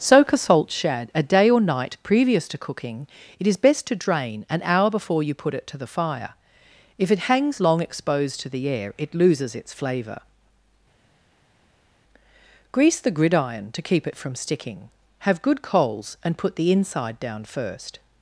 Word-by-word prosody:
Soak 275 +3 +8
a - - +6
salt 180 - +4
shad 120 -9 -2
a 155 - +2
day 190 +8 +5
or 240 0 +6
night 140 -10 -1
previous 215 - +3
to - - -8
cooking, 130 -2 -10 0.3
it 185 - -6
is 210 -1 +4
best 270 +9 +4
to 245 - -3
drain 140 - -3
an 160 - -1
hour 185 +4 +4
before 195 -7 -1
you 150 -1 -3
put 150 +1 -5
it - - -8
to 150 - -11
the 130 - -9
fire; 150 0 -5 0.6
if 190 +2 0
it 210 +1 +2
hangs 275 +1 +2
long 165 -2 +3
exposed 145 -3 -3
to 135 - -8
the 130 +1 -5
air, 105 -8 -5
it 150 +1 -7
loses 165 -8 +3
its - - -12
flavor: 125 -5 -6 2.5
grease 320 +6 +4
the 255 - 0
gridiron 145 - 0
to 170 - -7
keep 170 -3 0
it - - -6
from 135 -3 -9
sticking; - - -7 0.4
have 195 -4 +2
good 285 0 +1
coals, 110 - -1
and 170 -1 -2
put 195 - -3
the 165 +2 0
inside 165 -12 0
down 110 -4 -9
first. - - -9
160 Hz, 180 wpm, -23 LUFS, 130-195 Hz, 2.5 s, Soak